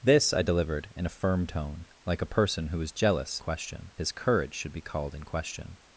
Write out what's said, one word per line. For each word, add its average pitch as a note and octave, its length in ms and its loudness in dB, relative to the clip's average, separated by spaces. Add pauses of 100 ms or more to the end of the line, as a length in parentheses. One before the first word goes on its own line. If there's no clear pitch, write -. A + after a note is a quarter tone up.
This C#3+ 300 6
I - 80 4
delivered D#2+ 540 2
in F2 100 -2
a E2 60 0
firm F#2 360 2
tone, D#2 400 -6 (200)
like F2 160 0
a F2 40 -2
person F#2 420 0
who E2+ 100 -2
was D#2+ 120 -4
jealous F2+ 520 0
question - 600 -8
his D#2+ 140 -4
courage F2 440 0
should - 180 -8
be E2 80 -8
called C#2+ 320 -6
in D2 100 -10
question. - 540 -8 (200)